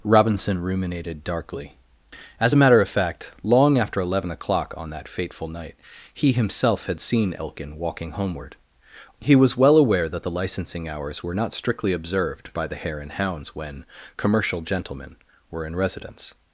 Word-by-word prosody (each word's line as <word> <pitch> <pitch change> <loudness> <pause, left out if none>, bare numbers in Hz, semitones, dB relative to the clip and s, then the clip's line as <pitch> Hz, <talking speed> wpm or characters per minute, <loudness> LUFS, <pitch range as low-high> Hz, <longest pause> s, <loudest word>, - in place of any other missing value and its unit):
Robinson 105 -3 +4
ruminated 90 -4 -5
darkly. 80 -4 -8 0.6
As 115 +6 +4
a - - +6
matter 135 -3 +8
of - - +2
fact, - - -3
long 130 +5 +5
after 105 -3 -1
eleven 90 -1 -2
o'clock 85 - -3
on 80 -2 -10
that 80 -2 -11
fateful 85 -2 -7
night, 80 -1 -12 0.4
he 140 -3 +2
himself 120 -5 +3
had - - -4
seen 110 -7 +3
Elkin 75 +2 -10
walking 85 0 -7
homeward. 95 -1 -6 0.6
He 145 -1 +6
was 130 -2 +6
well 140 +4 +7
aware 110 - +5
that - - -8
the 90 - -4
licensing 90 -2 -2
hours 75 -1 -7
were 85 0 -6
not 110 +3 -2
strictly 115 -5 -2
observed 90 +2 -3
by - - -3
the - - -8
Hare 75 -2 -6
and 75 0 -13
Hounds 95 -6 -4
when 75 -3 -10 0.3
"commercial 105 -5 0
gentlemen" 80 - -7 0.3
were 80 -1 -7
in 80 +2 -9
residence. 95 0 -3
90 Hz, 165 wpm, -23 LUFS, 80-110 Hz, 0.6 s, matter